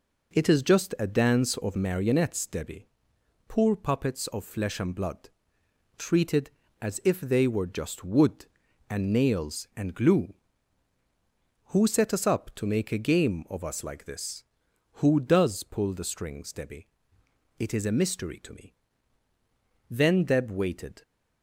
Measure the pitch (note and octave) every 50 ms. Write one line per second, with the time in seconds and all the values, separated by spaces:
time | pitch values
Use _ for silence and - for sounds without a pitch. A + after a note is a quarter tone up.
0 | _ _ _ _ _ _ - D#3+ D#3 - D#3+ C#3 C3 - F#3 G3 - - - -
1 | G#2+ G2 G#2 A#2 A#2 A#2+ A#2+ B2 B2+ B2 - - - G#2 F#2 G2+ F#2+ F#2+ F2+ F#2
2 | G2 A2 B2 D#3+ E3+ - - - - _ - E2+ D2+ - D#2 D#2+ - _ _ _
3 | _ _ _ _ _ _ _ _ _ _ - A3 A3 A3 G#3+ - - - C#3 -
4 | - C3+ - - - - - G#2 - - - A2 G#2 G2+ - - G2+ F#2 F2+ G2
5 | G2 E2+ D2 _ - - _ _ _ _ _ _ _ _ _ _ _ _ _ -
6 | - - E3+ F3 E3+ - - D3 C#3 - _ _ _ _ _ _ A2 G#2+ - -
7 | _ F#3 F3+ F#3 C#3+ B2+ B2+ B2+ C3 B2+ A2+ G#2 F#2 F2+ F#2+ - D#2 - - -
8 | - F2+ G2+ C3+ D#3+ A2+ - _ - _ _ _ _ _ _ _ _ _ G#2 G2+
9 | F#2+ G2 G#2 A#2+ C3+ C3+ A2 F2 D#2 D2+ - - - _ _ - G2 F#2 E2 -
10 | A2+ D#3 G3 F3 C3+ A2 - _ _ _ _ _ _ _ _ _ _ _ _ _
11 | _ _ _ _ _ _ _ _ _ _ _ _ _ _ - F#3+ A3 G#3+ - -
12 | G#3+ G#3+ - F#3+ - G#3+ D#3+ G#2+ - - - - A2 G#2 G#2+ A2 G#2+ - A#2 G#2+
13 | A2 C#3 D#3 F3 E3 A#2+ F#2+ E2 D2+ - G#2 F2 F2 D#2 - - - D2+ C#2+ D2
14 | - - C#2 - - - - - _ _ _ _ _ _ _ _ _ _ _ -
15 | - D3 D#3 D3 C3 - E3 F3+ F3+ C3+ G2 - - _ - - G#2 G2 F#2+ F#2
16 | F2+ - - - - D#2+ C#2+ C#2+ - - - - D2+ C#2 C#2+ C#2 - _ _ _
17 | _ _ _ _ _ _ _ _ _ _ _ _ A2+ A2 - A2 G2+ G#2+ G#2 C3+
18 | F#3 F#3 - - G2 D#2+ - - - - - - - - _ _ _ _ _ _
19 | _ _ _ _ _ _ _ _ _ _ _ _ _ _ _ _ _ _ A#2+ A#2
20 | C#3+ D#3+ F#3 F#3 E3 B2+ C3+ B2+ B2 A2+ F#2+ F#2+ G2 F#2 E2 - - C#2 - -
21 | _ _ _ _ _ _ _ _